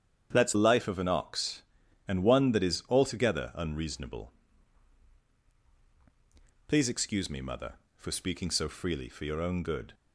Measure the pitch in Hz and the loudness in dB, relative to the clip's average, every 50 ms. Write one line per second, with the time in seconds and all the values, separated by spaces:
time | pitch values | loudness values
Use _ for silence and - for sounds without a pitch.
0 | _ _ _ _ _ _ - 123 120 - - 104 104 113 120 120 - - 92 90 | _ _ _ _ _ _ 4 4 4 6 4 4 6 6 6 4 2 -2 -4 -2
1 | 90 90 90 76 - - - - - - - - _ _ _ _ _ _ _ _ | 0 0 0 0 -2 -4 -8 -6 -6 -6 -8 -12 _ _ _ _ _ _ _ _
2 | _ - 98 92 90 110 127 135 139 131 110 104 92 90 85 - - - 120 135 | _ -4 -2 2 4 6 6 6 6 4 4 2 2 2 -2 -4 -4 2 4 4
3 | 135 - - 107 123 110 92 73 62 60 - - 85 80 76 78 80 76 64 - | 4 2 0 0 0 0 0 0 -4 -6 -6 -6 -6 -4 -4 -4 -6 -6 -6 -10
4 | 71 55 57 57 53 - _ _ _ _ _ _ _ _ _ _ _ _ _ _ | -10 -12 -10 -12 -14 -16 _ _ _ _ _ _ _ _ _ _ _ _ _ _
5 | _ _ _ _ _ _ _ _ _ _ _ _ _ _ _ _ _ _ _ _ | _ _ _ _ _ _ _ _ _ _ _ _ _ _ _ _ _ _ _ _
6 | _ - _ _ _ _ _ - - _ _ _ _ - 147 151 135 120 117 - | _ -20 _ _ _ _ _ -20 -20 _ _ _ _ 0 2 2 2 0 -2 -4
7 | - - 107 98 90 76 76 65 64 65 62 55 60 57 - _ _ _ _ _ | -4 -2 -2 -2 -2 -2 -6 -8 -6 -8 -8 -8 -10 -12 -12 _ _ _ _ _
8 | - 82 80 - - 92 85 - 92 82 - - 80 73 - - - 90 80 69 | -10 -8 -8 -6 -4 -6 -4 -4 -4 -4 -2 -2 -4 -4 -8 -6 -4 -4 -4 -4
9 | 64 58 - - 78 73 76 78 85 87 90 87 82 82 78 65 55 - - _ | -6 -12 -12 -10 -8 -6 -4 -4 -4 -2 -4 -4 -4 -4 -6 -6 -8 -14 -20 _
10 | _ _ | _ _